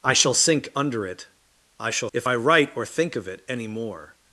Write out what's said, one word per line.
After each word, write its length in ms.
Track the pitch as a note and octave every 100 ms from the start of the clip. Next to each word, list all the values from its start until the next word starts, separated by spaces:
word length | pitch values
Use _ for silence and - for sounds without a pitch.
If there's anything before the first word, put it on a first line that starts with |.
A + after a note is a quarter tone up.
"I 100 | C3
shall 200 | C3 C#3
sink 360 | A#2+ - D3+ -
under 300 | C#3 C#3+ A#2
it 220 | F#2+ F#2 - _ _ _ _ _
I 100 | A2+
shall 200 | - A2+
if 140 | A#2+
I 120 | B2+ B2
write 340 | B2+ E3 C#3 -
or 100 | A2
think 300 | - E3 B2
of 100 | F#2+
it 180 | F#2 -
any 180 | B2 A2
more! 480 | A2 A2+ E2+ D2+ _ _